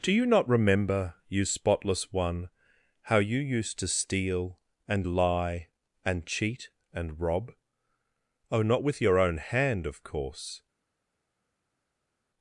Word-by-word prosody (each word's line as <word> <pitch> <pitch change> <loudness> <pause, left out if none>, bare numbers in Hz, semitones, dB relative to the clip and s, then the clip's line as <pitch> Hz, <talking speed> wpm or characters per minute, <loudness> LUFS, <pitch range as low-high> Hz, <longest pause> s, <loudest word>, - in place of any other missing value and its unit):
Do 185 - +2
you 230 +5 +4
not 215 - +5
remember, 100 -5 +3 0.2
you 100 +1 0
spotless 100 -1 +1
one, 90 -1 -3 0.5
how 110 - +3
you 105 +4 +2
used 125 -7 -2
to 95 - -2
steal 90 -1 -1 0.3
and 100 -2 -1
lie 90 -1 0 0.4
and 90 -3 -1
cheat 110 +6 -3 0.2
and 80 -2 -7
rob? 85 +7 -2 1.0
Oh, 115 -2 +2
not 120 +4 +3
with 145 +1 -2
your 90 - +5
own 90 -3 +3
hand, 120 - 0
of - - -8
course! 65 - -8
95 Hz, 125 wpm, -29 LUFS, 90-115 Hz, 1.0 s, not